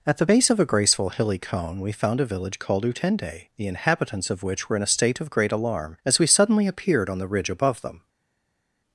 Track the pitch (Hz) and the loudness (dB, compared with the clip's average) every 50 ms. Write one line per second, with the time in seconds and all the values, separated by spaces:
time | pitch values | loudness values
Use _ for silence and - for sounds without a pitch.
0 | _ - 143 - 175 156 208 247 - - 240 208 170 - - 104 104 - - - | _ 0 2 2 4 4 6 6 6 4 4 4 4 4 4 2 4 4 2 2
1 | 101 92 - - 113 107 98 90 - - - 92 85 82 87 98 95 104 104 - | 0 -4 0 0 0 0 0 -4 -4 -6 -4 -4 -4 -6 -6 -6 -6 -6 -4 -2
2 | - 104 117 131 143 113 101 90 92 95 101 - - - 101 98 107 123 120 - | -2 0 0 0 -2 -2 -2 -6 -4 -6 -8 -8 -2 -2 0 0 0 -2 -2 -2
3 | - 180 220 - - 82 85 85 - _ _ - 104 98 90 90 - 160 165 - | -2 -2 -2 -2 -4 -8 -10 -12 -16 _ _ -8 -6 -6 -6 -2 0 0 0 0
4 | - - - 98 - - 104 90 101 95 95 - - - 110 101 101 - - - | -2 -6 -4 -8 -4 -4 -6 -4 -4 -6 -4 -6 -4 -4 -2 -2 0 0 0 2
5 | 123 117 123 - 160 147 - 117 104 104 113 107 113 120 110 82 76 78 82 _ | 2 0 0 -2 -8 -4 0 0 0 0 0 -2 -2 -4 -4 -4 -6 -8 -12 _
6 | _ 135 131 - 170 143 - - 202 208 220 214 208 190 185 - - 196 165 120 | _ 0 2 2 4 4 6 4 6 4 4 2 2 0 -2 -4 -2 0 2 2
7 | 95 92 95 92 95 92 101 98 87 - 92 - 139 139 117 - - 127 87 82 | 2 0 -2 -4 -4 -2 -2 -2 -2 -2 -2 0 0 0 0 -2 -8 -12 -12 -12
8 | _ _ _ _ _ _ _ _ _ _ _ _ _ _ _ _ _ _ | _ _ _ _ _ _ _ _ _ _ _ _ _ _ _ _ _ _